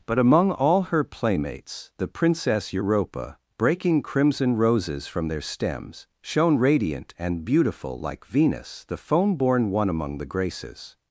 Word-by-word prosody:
But 115 +2 0
among 160 +10 +6
all 170 +5 +3
her 165 -4 0
playmates, 95 - -4
the - - -3
Princess 165 -13 0
Europa, 100 -5 -2 0.2
breaking 170 -2 +2
crimson 135 -3 +1
Roses 105 -11 0
from 85 -2 -4
their 80 -1 -4
stems, - - -6
shone 155 -1 +2
radiant 125 - +1
and 85 -2 -4
beautiful 65 -4 0
like - - -8
Venus, - - -1
the - - -6
Foam 185 +6 +1
born 130 -6 +2
One 105 0 0
among 75 -4 -4
the 75 - -8
Graces. 95 +4 -7
115 Hz, 145 wpm, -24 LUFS, -, 0.2 s, among